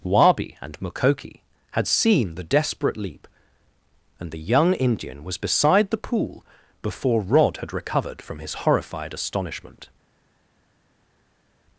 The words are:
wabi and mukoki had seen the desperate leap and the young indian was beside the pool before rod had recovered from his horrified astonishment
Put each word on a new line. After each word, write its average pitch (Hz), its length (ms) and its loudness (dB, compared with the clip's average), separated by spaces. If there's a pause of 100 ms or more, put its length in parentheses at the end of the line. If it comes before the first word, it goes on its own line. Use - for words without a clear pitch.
wabi 120 580 4
and 78 180 -12
mukoki - 600 -2 (300)
had 113 160 0
seen 127 480 2
the 87 80 -8
desperate 139 540 0
leap 98 300 -10 (920)
and 85 120 -8
the 82 80 -8
young 131 360 2
indian 76 480 -2
was 87 140 -6
beside 190 520 2
the - 80 -2
pool - 460 -4 (380)
before 113 400 0
rod 107 360 4
had - 140 -8
recovered 90 500 -4
from 78 180 -12
his 76 140 -10
horrified 82 600 -2
astonishment - 760 -8 (1900)